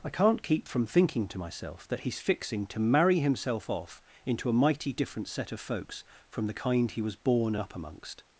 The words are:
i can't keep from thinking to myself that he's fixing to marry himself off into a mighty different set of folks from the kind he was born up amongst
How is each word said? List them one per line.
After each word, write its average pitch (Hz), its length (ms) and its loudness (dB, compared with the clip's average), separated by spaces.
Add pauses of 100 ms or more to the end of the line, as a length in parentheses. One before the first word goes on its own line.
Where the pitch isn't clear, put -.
i - 60 -4
can't 214 320 4
keep - 260 0
from 120 200 0
thinking 156 400 4
to - 100 -8
myself 82 520 -8
that 120 100 -2
he's - 200 -4
fixing - 480 -2
to - 120 -8
marry 156 400 4
himself 131 500 0
off 87 320 -6 (240)
into 123 240 0
a 117 40 2
mighty 139 400 2
different 120 340 -4
set - 240 -6
of 117 80 -8
folks - 440 -6 (240)
from 107 200 -4
the 110 80 -4
kind 123 340 2
he 113 120 -4
was 107 140 -2
born 117 420 2
up 98 160 -6
amongst 78 500 -12 (160)